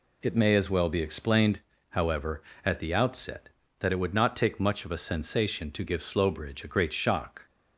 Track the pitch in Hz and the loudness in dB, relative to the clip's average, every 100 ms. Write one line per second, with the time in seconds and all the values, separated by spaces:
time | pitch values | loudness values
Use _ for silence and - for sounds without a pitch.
0 | _ _ 123 113 107 104 90 92 87 82 | _ _ -2 4 6 6 4 2 2 0
1 | 78 - 113 110 107 95 _ _ _ - | -2 -4 2 4 4 0 _ _ _ -2
2 | 82 78 78 76 - - 98 87 80 90 | 0 0 -4 -8 -12 -4 -2 -2 -2 0
3 | 127 - - - - _ _ _ 92 92 | 0 -2 -8 -10 -18 _ _ _ -2 0
4 | 90 101 120 - 110 - 98 104 78 82 | 0 2 2 2 -2 2 0 0 -6 -6
5 | - 82 76 120 104 - 78 - 90 87 | -4 -4 -2 -2 -2 -2 -6 -8 -4 -4
6 | - 104 98 80 73 69 85 104 85 - | -2 2 2 0 -10 -12 -4 -2 0 0
7 | - 90 - - - _ _ | 0 -2 -4 -18 -20 _ _